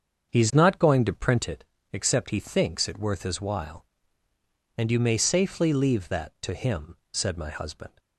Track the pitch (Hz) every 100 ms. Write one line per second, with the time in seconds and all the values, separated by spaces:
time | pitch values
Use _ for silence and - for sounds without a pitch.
0 | _ _ _ 117 110 143 175 - 160 135
1 | 110 - - 120 - - - _ _ 104
2 | - 135 - 107 - 196 127 82 - -
3 | 104 98 95 87 98 101 78 80 _ _
4 | _ _ _ _ _ _ _ - 113 120
5 | 120 113 - 180 190 - 165 139 139 117
6 | 90 85 78 _ - 90 131 90 73 -
7 | _ - 104 82 78 - 78 - - _
8 | _